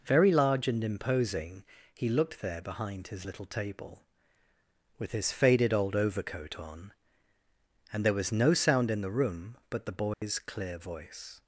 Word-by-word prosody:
Very 165 +9 +7
large 135 -5 +4
and 115 -3 0
imposing 105 -5 -2 0.3
he 120 - -3
looked 155 +7 0
there 85 -4 -5
behind 100 -1 -8
his 100 -3 -10
little 95 +1 -10
table, 100 0 -8 0.9
with - - -7
his - - 0
faded 125 -4 +5
old 100 -1 +1
overcoat 95 -7 -3
on, 80 +5 -14 1.0
and 105 0 -3
there 105 - +6
was 100 -2 -2
no 120 +9 +5
sound 130 -8 +4
in 105 -1 -1
the 95 -1 -5
room 110 -3 -2
but 120 - -6
the - - -5
boy's 105 +1 -3
clear 90 -4 -8
voice. 85 - -12
105 Hz, 155 wpm, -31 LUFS, 95-125 Hz, 1.0 s, Very